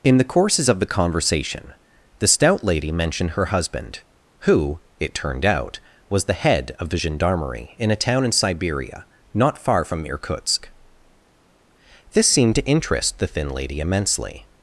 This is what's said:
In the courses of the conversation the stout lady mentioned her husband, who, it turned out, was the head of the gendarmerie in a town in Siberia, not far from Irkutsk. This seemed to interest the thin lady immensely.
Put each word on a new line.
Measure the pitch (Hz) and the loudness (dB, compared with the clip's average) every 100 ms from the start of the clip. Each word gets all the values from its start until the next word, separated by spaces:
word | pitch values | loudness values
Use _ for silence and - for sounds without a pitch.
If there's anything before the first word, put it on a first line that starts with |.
In | 135 131 | 6 4
the | |
courses | 127 175 202 - 127 | 4 2 2 2 2
of | 95 | 2
the | |
conversation | 98 - 87 82 - 80 - - - - _ _ _ _ | 0 0 0 0 0 -2 -2 -10 -14 -20 _ _ _ _
the | 104 | 0
stout | - 151 196 | 4 4 4
lady | 104 80 76 | 0 0 0
mentioned | 82 82 - 87 | -2 -2 -2 -4
her | 92 | -2
husband, | 92 95 80 - - - _ _ _ _ | 0 -2 -2 -8 -10 -16 _ _ _ _
who, | - 151 73 76 _ _ | 2 2 2 -6 _ _
it | 78 | -6
turned | - 73 65 | -4 -6 0
out, | 95 78 58 - _ _ _ | 2 0 -4 -12 _ _ _
was | 98 | -2
the | - | 0
head | 92 160 90 64 - | 0 2 0 -2 -8
of | 82 | -4
the | |
gendarmerie | 85 82 76 87 90 71 60 62 - | -2 -4 0 0 0 -4 -8 -14 -4
in | 110 | -2
a | 107 | 0
town | - 127 | 0 0
in | 127 | 2
Siberia, | - 101 82 90 73 64 - - _ _ | 0 0 -2 -2 -4 -6 -14 -20 _ _
not | 104 139 - | 0 0 0
far | - 101 | 0 0
from | 80 82 | 0 -4
Irkutsk. | 78 73 - - - - - - - _ _ _ _ _ _ _ _ _ _ - - | -6 -8 -6 -6 -4 -4 -6 -20 -20 _ _ _ _ _ _ _ _ _ _ -20 -2
This | 208 226 | 2 4
seemed | 151 117 110 | 4 4 2
to | |
interest | 131 151 - 73 - - | 2 0 0 -2 -2 -4
the | 95 | -4
thin | 85 71 | -2 -4
lady | 65 67 71 | -6 -6 -4
immensely. | 80 95 98 - 53 - - _ | 0 0 0 -4 -6 -12 -20 _